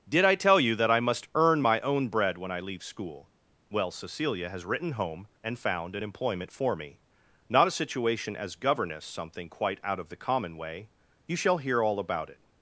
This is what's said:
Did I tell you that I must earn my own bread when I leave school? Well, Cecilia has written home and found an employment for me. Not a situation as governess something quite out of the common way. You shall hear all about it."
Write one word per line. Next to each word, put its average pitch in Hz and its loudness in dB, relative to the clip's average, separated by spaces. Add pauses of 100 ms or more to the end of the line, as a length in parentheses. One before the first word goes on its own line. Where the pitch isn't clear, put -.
Did 160 4
I 196 6
tell 190 6
you 117 4
that 110 4
I 117 6
must 120 0
earn 160 6
my 113 4
own 139 0
bread 98 0
when 92 -6
I 90 -4
leave 95 -8
school? 76 -12 (400)
Well, 98 -2
Cecilia 110 -4
has 90 -8
written 135 -2
home 92 -4 (160)
and 117 -6
found 90 -2
an 101 -6
employment 104 -4
for 123 -2
me. 76 -14 (500)
Not 143 6
a 180 -2
situation 117 -2
as - -8
governess 104 -2
something 85 -10
quite 98 -2
out 98 -4
of 80 -10
the - -14
common 107 -2
way. 80 -10 (360)
You 170 -4
shall 180 2
hear 131 0
all 107 2
about 85 -4
it." - -20 (220)